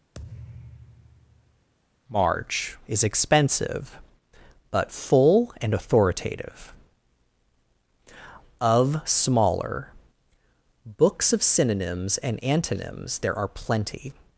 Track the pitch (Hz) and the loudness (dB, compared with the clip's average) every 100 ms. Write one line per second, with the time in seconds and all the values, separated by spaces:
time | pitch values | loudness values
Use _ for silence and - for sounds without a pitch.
0 | _ - - - - - - - - - | _ -16 -16 -16 -16 -18 -20 -20 -20 -20
1 | _ _ _ _ _ _ _ _ _ _ | _ _ _ _ _ _ _ _ _ _
2 | _ 107 87 85 - - - - - 110 | _ 0 0 0 -4 -6 -8 -12 -6 -2
3 | 107 - - 151 139 - - - - - | 0 0 2 4 4 0 -4 -6 -10 -20
4 | - _ _ - - - _ 101 - - | -20 _ _ -20 -20 -20 _ -4 -4 -8
5 | - 139 139 208 240 - 117 104 - 117 | 2 6 8 6 2 -4 -2 -2 2 4
6 | 95 - - - - - - - - _ | 4 0 -6 -8 -12 -16 -20 -20 -20 _
7 | _ _ _ _ _ _ _ _ _ _ | _ _ _ _ _ _ _ _ _ _
8 | - - - - - _ 117 117 131 151 | -20 -20 -20 -20 -20 _ 2 4 4 0
9 | - - - 120 101 90 - - - - | -2 -2 2 2 2 0 -4 -8 -10 -20
10 | _ _ _ _ _ _ _ _ 113 104 | _ _ _ _ _ _ _ _ -20 4
11 | 175 - - 226 - - 131 101 87 90 | 4 4 -2 0 0 2 2 0 -2 -4
12 | 92 - 135 117 131 156 - 98 85 - | -4 -4 -4 -4 0 0 0 -6 -6 -10
13 | - - 104 - 101 - - 113 104 - | -10 -4 -4 -2 -6 -6 -4 -2 -2 -8
14 | 131 - _ | -14 -16 _